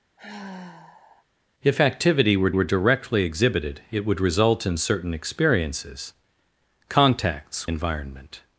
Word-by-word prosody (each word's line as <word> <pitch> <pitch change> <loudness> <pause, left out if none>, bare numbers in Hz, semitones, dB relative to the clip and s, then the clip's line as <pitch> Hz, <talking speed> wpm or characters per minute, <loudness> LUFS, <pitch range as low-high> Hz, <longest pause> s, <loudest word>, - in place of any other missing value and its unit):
If 140 +1 +2
activity 135 - +3
were 95 0 +1
were 95 0 +1
directly 115 +2 +1
exhibited 80 - -1
it 105 -2 -4
would 100 -3 -2
result 105 +5 +2
in 90 -3 -2
certain 85 -1 -2
experiences, 85 - -2 0.7
contacts 120 - +1
environment. 75 -5 -7
95 Hz, 100 wpm, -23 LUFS, 80-120 Hz, 0.7 s, activity